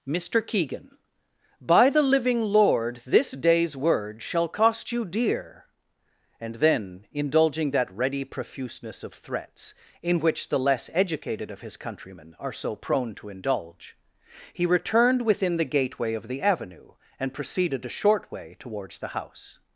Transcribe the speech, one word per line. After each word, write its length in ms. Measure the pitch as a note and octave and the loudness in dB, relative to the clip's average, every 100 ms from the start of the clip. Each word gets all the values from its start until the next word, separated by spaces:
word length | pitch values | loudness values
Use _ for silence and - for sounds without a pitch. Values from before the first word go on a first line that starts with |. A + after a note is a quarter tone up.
"Mister 360 | - E3+ - A#3 | -4 -2 0 0
Keegan, 560 | A3+ G#3+ D3 G2+ - _ _ _ _ _ _ _ | 0 -2 -2 -6 -12 _ _ _ _ _ _ _
by 300 | B2 F3 B3+ | 4 6 6
the 100 | C#4+ | 4
living 400 | C4+ C4 A#3 A#3+ | 4 2 2 0
Lord, 600 | G#3+ G#3 G3+ B2 A#2 B2 | 2 4 4 2 -2 -6
this 260 | - F#3 - | 2 4 4
day's 460 | C#3+ E3 E3+ E3+ C#3 | 0 2 2 0 0
word 460 | D#3 C3 G#2 G#2+ | 2 2 -2 -8
shall 240 | - E3+ E3+ | -4 -2 -2
cost 440 | - A3 G#3+ - | 2 2 2 -4
you 140 | A#3+ | -4
dear!" 640 | G3 F#3+ A#3+ A#2 E2+ - _ _ _ _ _ _ _ _ | -2 -2 0 -2 -4 -18 _ _ _ _ _ _ _ _
and 160 | A#2 | -10
then, 500 | A2+ D#3 C#3 F#2+ F2+ _ | 2 4 4 -2 -14 _
indulging 560 | C#3+ D3 D3+ D#3+ D3+ D3 | -6 2 4 4 2 0
that 220 | C3 A#2+ | 0 -2
ready 340 | F#2+ C3 C#3 | -2 -4 -2
profuseness 760 | C3 - A#2+ - B2+ - A2+ - | -8 -8 -8 -8 -8 -8 -8 -8
of 100 | G#2+ | -10
threats 600 | - - A#2+ - - - - _ _ | -12 -8 -8 -6 -4 -4 -4 _ _
in 180 | F3 F3 | -2 2
which 300 | D#3 - - | 2 0 -2
the 80 | C#3+ | 0
less 320 | C3 C3 - | 2 2 2
educated 580 | F3 F#3+ E3 C3+ G#2+ G#2 | 0 0 -2 -4 -6 -6
of 100 | G2 | -8
his 160 | A2+ - | -10 -8
countrymen 580 | B2 G#2 F#2+ F2 D#2+ - | -8 -10 -14 -16 -18 -8
are 140 | C3+ | -6
so 220 | - B2 | -2 -2
prone 380 | G#2+ - C#3 A#2+ | -4 0 0 0
to 160 | G2+ G#2 | -8 -12
indulge, 680 | F#2+ C3 A#2+ E2+ - - _ _ _ _ - - | -6 -2 -2 -2 -16 -20 _ _ _ _ -20 -18
he 140 | - | -2
returned 560 | E3+ F3 - A3+ A#3+ B3+ | 2 2 4 4 4 4
within 360 | A3+ G3+ F#3 E3+ | 2 2 2 0
the 140 | C#3+ | 2
gateway 440 | C#3+ C3 - A#2 | 0 0 -2 -4
of 120 | A2 G#2 | -2 -6
the 140 | C3+ | -2
avenue, 520 | F#3+ F3+ F#2+ D#2+ - _ _ _ | 0 0 -4 -12 -20 _ _ _
and 160 | C3+ | -6
proceeded 500 | C3+ C3+ - F3+ C3 | -2 0 2 2 -2
a 40 | A#2 | -4
short 420 | - G3+ G#3+ - | 2 2 2 -2
way 240 | G2+ E2 - | -12 -12 -14
towards 400 | B2+ G#2+ F#2+ - | -10 -8 -6 -6
the 120 | A2 | -4
house. 500 | A2 - - - - _ | -6 -8 -12 -12 -14 _